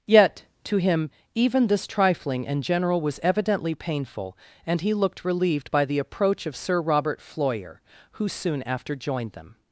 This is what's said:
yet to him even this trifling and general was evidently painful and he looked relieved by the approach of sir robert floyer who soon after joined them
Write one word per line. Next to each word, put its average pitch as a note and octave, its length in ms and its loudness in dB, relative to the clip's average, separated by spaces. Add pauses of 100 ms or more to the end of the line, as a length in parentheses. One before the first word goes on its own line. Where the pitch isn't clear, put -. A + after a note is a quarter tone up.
yet G#3 380 6 (180)
to - 140 -2
him E3 340 2 (240)
even A#3+ 320 2
this G3 200 0
trifling E3 600 0
and C#3+ 140 -2
general F3 400 0
was D3+ 200 -4
evidently F3+ 520 0
painful C3 640 -6 (280)
and E3 160 -2
he G#3 140 0
looked G3 320 -2
relieved F3+ 460 -2
by C#3+ 120 2
the C#3+ 140 -2
approach G3 480 -2
of D3 100 -8
sir F3+ 240 -2
robert D3+ 400 -2
floyer A2+ 640 -6 (300)
who G#3 160 -4
soon D3 340 -4
after B2+ 320 -6
joined B2+ 380 -6
them D#2+ 240 -18 (160)